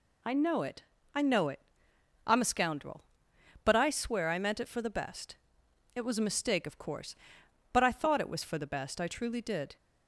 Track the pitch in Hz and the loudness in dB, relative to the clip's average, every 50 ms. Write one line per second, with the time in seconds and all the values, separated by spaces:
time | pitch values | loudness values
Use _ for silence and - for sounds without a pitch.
0 | _ _ _ _ _ 226 262 285 302 339 320 233 147 135 - - - _ _ _ | _ _ _ _ _ 0 2 2 2 4 2 0 0 -2 -6 -10 -20 _ _ _
1 | _ _ _ 285 294 277 254 208 165 143 135 - _ _ _ _ _ _ _ _ | _ _ _ 2 4 4 6 4 4 2 -2 -8 _ _ _ _ _ _ _ _
2 | _ _ _ _ _ - - 202 202 - - - 185 165 151 143 - 143 - - | _ _ _ _ _ 4 4 4 4 0 0 0 0 0 0 -4 -6 -10 -14 -14
3 | _ _ _ _ _ _ _ _ _ - - - _ 214 214 226 269 302 269 - | _ _ _ _ _ _ _ _ _ -20 -20 0 _ 4 6 6 4 4 2 -2
4 | - - 233 196 165 160 170 180 196 202 214 233 240 - - 240 220 233 196 175 | -4 -2 -2 0 0 0 0 0 0 -2 -2 -2 -6 -6 -6 -6 -6 -4 -4 -4
5 | - - - - - - - _ _ _ _ _ _ _ _ _ _ _ _ 254 | -6 -6 -10 -14 -14 -16 -18 _ _ _ _ _ _ _ _ _ _ _ _ -6
6 | 220 247 233 214 220 202 - - - 247 208 170 - 151 - _ - 156 147 - | -4 -2 0 0 0 0 0 -2 0 0 0 0 0 -6 -14 _ -8 -8 -8 -6
7 | - - - _ - - - - - _ _ _ _ _ - 247 247 254 233 - | -8 -12 -14 _ -20 -20 -20 -20 -20 _ _ _ _ _ 2 4 4 4 2 0
8 | - 311 302 254 - - - 160 - - - 156 147 - - 139 131 143 - - | 2 2 2 2 0 -2 -4 -8 -6 -6 -6 -6 -6 -6 -6 -6 -6 -8 -6 -6
9 | 175 170 - - - 233 226 240 - - 214 160 139 - - _ _ _ _ _ | -6 -6 -4 -6 -6 -4 -4 -6 -4 -4 -4 -4 -4 -8 -12 _ _ _ _ _
10 | _ | _